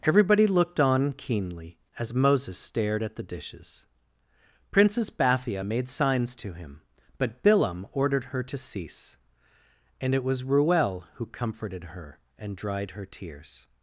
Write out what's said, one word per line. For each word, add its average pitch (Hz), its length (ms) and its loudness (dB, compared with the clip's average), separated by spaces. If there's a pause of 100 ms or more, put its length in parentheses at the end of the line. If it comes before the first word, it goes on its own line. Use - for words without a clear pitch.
Everybody 202 440 6
looked 180 320 2
on 135 340 4
keenly 87 640 -4 (220)
as 117 140 -4
Moses 131 440 2
stared 107 460 -2
at 107 120 -6
the 110 80 -8
dishes. - 640 -12 (840)
Princess 208 380 4
Bathia 127 540 0
made 117 260 -2
signs 127 480 0
to 98 160 -8
him, 76 280 -12 (360)
but 120 260 -2
Bilam 107 500 4
ordered 139 320 0
her 127 180 -4
to 127 140 -8
cease - 600 -10 (840)
and 131 140 0
it 131 80 0
was 127 200 -2
Reuel 139 600 2 (100)
who 113 120 -6
comforted 101 580 -6
her 80 340 -14 (180)
and 101 200 -8
dried 101 340 -4
her 101 140 -10
tears. - 600 -14 (160)